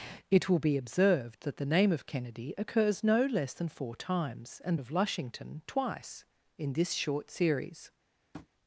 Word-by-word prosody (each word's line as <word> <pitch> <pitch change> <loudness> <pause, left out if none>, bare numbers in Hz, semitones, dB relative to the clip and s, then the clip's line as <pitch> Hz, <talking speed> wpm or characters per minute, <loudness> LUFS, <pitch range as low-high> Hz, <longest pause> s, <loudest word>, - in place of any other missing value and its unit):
It 190 0 +6
will 180 - +6
be 150 -3 +2
observed 135 - +2
that 145 -3 -5
the 140 - -3
name 185 +8 +5
of 160 -6 -2
Kennedy 125 -1 -7
occurs 210 0 +1
no 220 +3 +5
less 200 - -1
than 170 -1 -4
four 130 -6 -8
times, 150 -8 -4
and 175 -3 +1
of 135 -2 -10
Lushington 155 - -3
twice, 270 -1 -4 0.3
in 145 -4 -4
this 170 +5 +1
short 145 0 -2
series. 155 -7 -1
160 Hz, 160 wpm, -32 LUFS, 135-190 Hz, 0.3 s, It